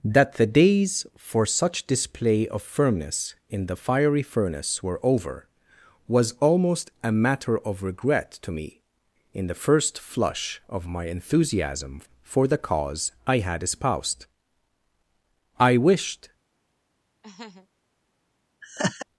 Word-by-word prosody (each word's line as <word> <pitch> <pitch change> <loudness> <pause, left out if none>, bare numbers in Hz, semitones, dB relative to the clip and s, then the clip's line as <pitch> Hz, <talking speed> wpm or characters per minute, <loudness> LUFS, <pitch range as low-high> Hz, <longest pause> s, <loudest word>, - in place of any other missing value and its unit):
That 135 +6 +5
the 115 -3 +3
days 190 - +5
for 110 -1 -1
such 170 +12 +1
display 115 -5 0
of 105 -1 -7
firmness 110 - -1 0.2
in 95 -3 -5
the 90 - -5
fiery 145 +7 +2
furnace 100 - -2
were 90 -2 -4
over 125 -2 -1 0.6
was 120 0 +3
almost 175 +3 +3
a 115 - 0
matter 120 +1 +1
of 100 -2 -7
regret 95 -1 -2
to - - -9
me 75 -2 -10 0.5
in 95 -2 -5
the 90 - -5
first 150 - +2
flush - - -4
of 90 -3 -7
my 85 0 -7
enthusiasm 85 - -2 0.2
for 135 - +2
the 150 - +2
cause 75 - -3
I 130 -2 +3
had 85 -5 -4
espoused. - - -2 1.3
I 125 0 +7
wished 170 +8 +2
115 Hz, 115 wpm, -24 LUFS, 90-145 Hz, 1.3 s, I